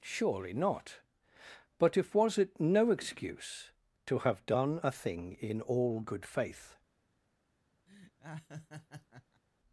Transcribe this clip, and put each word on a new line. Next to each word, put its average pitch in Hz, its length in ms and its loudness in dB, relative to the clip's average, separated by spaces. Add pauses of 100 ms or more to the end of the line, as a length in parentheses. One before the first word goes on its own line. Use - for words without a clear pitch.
Surely 95 520 -2
not! - 460 -2 (760)
But 170 200 6
if - 160 0
Was 214 240 4
it 196 220 0
no 208 320 6
excuse - 800 -6 (340)
to 123 140 0
have 113 260 0
done 135 380 2
a 139 80 2
thing 90 440 -6
in 110 280 -6
all 120 400 0
good 101 240 -8
faith? - 520 -8 (3000)